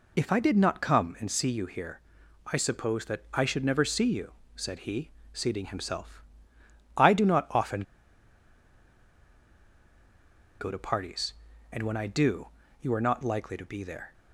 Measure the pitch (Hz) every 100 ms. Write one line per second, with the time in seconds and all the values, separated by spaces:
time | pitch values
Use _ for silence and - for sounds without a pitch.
0 | _ - - 202 311 208 190 - - 135
1 | 87 - 104 - 131 117 92 - 85 -
2 | _ - - - - 143 - 120 117 113
3 | - 110 - - 135 139 135 135 143 -
4 | 240 127 - - - - - 92 - 107
5 | 160 - - - 120 104 95 92 - 90
6 | - - - - - - - - _ -
7 | 147 196 196 160 - 123 - 101 101 _
8 | _ _ - _ _ _ _ _ _ _
9 | _ _ - _ _ _ - _ _ _
10 | _ _ _ _ _ - 95 95 - 110
11 | 90 - - - - - - - 110 110
12 | 104 123 143 87 - _ _ _ 135 113
13 | 120 120 127 107 - 95 90 101 92 80
14 | - _ _